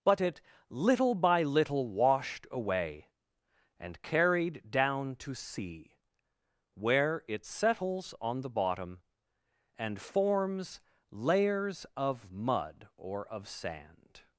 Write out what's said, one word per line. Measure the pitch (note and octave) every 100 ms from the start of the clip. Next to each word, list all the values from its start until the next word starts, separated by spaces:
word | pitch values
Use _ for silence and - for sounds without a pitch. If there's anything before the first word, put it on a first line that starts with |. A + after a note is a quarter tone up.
But | - G3
it | F3+ - _ - _
little | A#2+ G3 B3 B3+
by | G3+ F3 F3
little | D3+ C#3+ D3+ C#3+ B2
washed | F#2+ B2+ C3 - - -
away, | B2+ G#2 F#2 E2 D2+ - _ _ _ _ _ _ _
and | F2 E2+
carried | - D#3 F3 F3 E3+ D#3 G#2+
down | C3 C3+ C3+ C3+ C3
to | -
sea, | B2+ - - F#2 E2 D2+ _ _ _ _ _ _ _ _
where | - G#2+ C3+ D3 E3 -
it | G#2+
settles | - - A3 A3+ F#3 F#3 - -
on | A#2 C3
the | B2+
bottom, | A2+ F#2+ F2+ F2+ F2+ _ _ _ _ _ _ _ -
and | A2 G2+
forms | - G3 G3 G3 F#3+ F#3+ F3+ - _ _ _
layers | G2+ B2+ F#3+ G3+ G3+ G3+ F#3 - -
of | C#3 B2 G2
mud | F#2 A#2+ A2+ D2 D#2 - -
or | F#2 G2+ -
of | A2 G2+
sand. | - F2+ D#2 D2+ D#2 _ - _